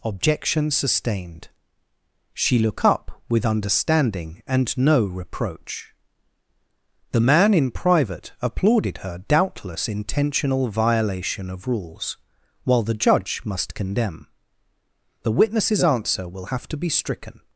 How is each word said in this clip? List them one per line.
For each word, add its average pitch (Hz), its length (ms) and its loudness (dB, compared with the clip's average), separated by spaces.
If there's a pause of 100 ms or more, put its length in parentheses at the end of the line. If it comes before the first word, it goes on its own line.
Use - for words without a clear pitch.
"Objection 151 680 0
sustained." 92 760 -4 (840)
She - 240 0
look 110 260 0
up - 460 2
with 117 160 2
understanding 104 1000 0
and 131 300 0
no 131 280 4
reproach. - 880 -8 (1200)
The 117 100 4
man 160 340 4
in 135 180 2
private 147 600 0 (100)
applauded 147 560 2
her 90 200 -8 (100)
doubtless 147 600 0
intentional 135 840 0
violation 104 800 0
of 92 180 -6
rules, 90 500 -4 (460)
while 123 200 4
the 110 100 0
Judge 117 500 2
must 98 300 -4
condemn. 95 540 -4 (960)
"The 113 80 2
witness's 208 520 2
answer 104 440 0
will 92 180 -10
have - 240 -6
to 147 80 -4
be 165 120 -4
stricken." - 520 -6 (140)